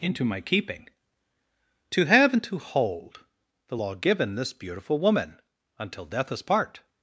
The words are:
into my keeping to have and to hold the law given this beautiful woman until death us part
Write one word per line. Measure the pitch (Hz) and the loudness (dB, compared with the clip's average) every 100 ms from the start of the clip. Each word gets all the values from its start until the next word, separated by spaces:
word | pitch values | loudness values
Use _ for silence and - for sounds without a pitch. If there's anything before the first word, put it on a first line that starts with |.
into | 170 - | -2 0
my | 123 95 | -2 -2
keeping | - 190 196 85 - _ _ _ _ _ _ _ _ _ _ | 0 0 0 -12 -14 _ _ _ _ _ _ _ _ _ _
to | - | 0
have | 156 233 277 | 6 6 6
and | 247 | 2
to | - 185 | -2 -10
hold | - - 110 85 87 - _ _ _ _ _ | -2 0 0 -2 -12 -20 _ _ _ _ _
the | |
law | 120 101 | -6 -6
given | 95 147 202 113 101 | -2 0 2 0 -2
this | 131 | -6
beautiful | - 90 90 - 151 | -8 -10 -10 -4 2
woman | 190 196 80 82 _ _ _ _ | 4 2 -2 -14 _ _ _ _
until | 104 - | -10 -10
death | 82 113 135 | -8 -6 -4
us | 120 | -6
part | - 208 - - _ _ | 0 0 0 -10 _ _